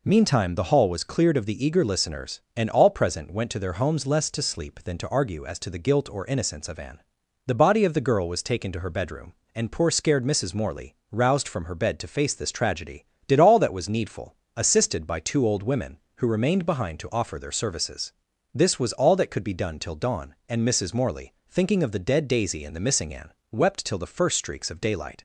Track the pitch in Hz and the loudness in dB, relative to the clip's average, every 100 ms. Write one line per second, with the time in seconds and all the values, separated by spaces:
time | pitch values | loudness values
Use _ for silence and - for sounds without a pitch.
0 | - 214 214 123 92 87 92 147 101 87 | 6 6 6 4 2 -2 4 4 4 2
1 | - - 170 143 104 104 143 175 123 92 | -4 2 4 4 0 -2 0 2 2 0
2 | - 73 67 - _ - 110 123 196 - | -2 -6 -10 -14 _ -4 0 6 4 4
3 | 95 85 73 98 117 107 95 87 139 160 | 0 0 -8 -6 -4 -4 -6 -2 0 0
4 | 131 151 - - 143 - 73 - - 85 | 0 -2 -2 -4 -6 -6 -10 -10 -8 -6
5 | - 127 131 80 69 - - 87 85 143 | -2 0 -2 -4 -10 -10 -8 -4 2 2
6 | - 101 92 135 107 76 - 80 67 62 | 0 -10 -4 -2 -2 -6 -12 -12 -12 -16
7 | _ _ _ _ - 120 160 220 190 151 | _ _ _ _ -4 4 6 6 4 2
8 | 127 107 87 87 - 120 98 87 90 87 | 2 2 2 -4 -2 -2 -2 -4 -4 -2
9 | 87 69 69 _ _ 117 113 - 165 - | -4 -6 -14 _ _ -6 -6 0 2 2
10 | - 143 123 - 90 104 104 69 64 _ | 2 2 2 -2 -2 -2 -4 -4 -12 _
11 | _ 104 123 139 - 98 85 85 107 80 | _ 0 2 2 -2 -6 -8 -2 -2 -2
12 | - - 147 - 71 - 110 87 76 69 | -6 -2 -2 -2 -8 -2 -2 -2 -8 -16
13 | _ _ - 139 180 226 147 92 90 110 | _ _ 2 8 8 8 4 -2 -4 -2
14 | 107 - - _ _ - - 214 - 90 | -4 -8 -14 _ _ -4 2 2 2 -2
15 | 80 82 - 143 113 104 98 135 69 71 | -4 -4 0 2 2 2 0 -2 -4 -12
16 | _ _ 120 110 127 190 170 143 95 80 | _ _ 0 2 2 2 0 -2 -4 -6
17 | - 117 117 78 69 - 113 80 - - | -6 -4 -4 -6 -8 -4 -4 -4 -6 -6
18 | - _ _ _ _ 123 185 - 117 - | -12 _ _ _ _ 2 2 2 -4 2
19 | 139 190 156 117 104 90 92 76 - 80 | 2 4 0 -2 -4 -4 -4 -4 -8 -4
20 | 120 98 67 _ - 117 117 120 90 113 | -4 -4 -8 _ -4 0 2 0 0 0
21 | 127 69 67 _ _ - 185 202 135 98 | -2 -2 -12 _ _ -2 2 2 2 0
22 | 90 143 139 123 95 80 73 82 110 - | 2 0 2 0 0 -4 -8 -4 0 0
23 | 78 67 76 _ _ 110 180 - - 95 | -2 -10 -14 _ _ 0 0 0 -6 -6
24 | 82 - 175 - - 69 - 85 110 95 | -6 -2 0 0 -4 -8 -8 -4 -2 -2
25 | 71 - | -6 -12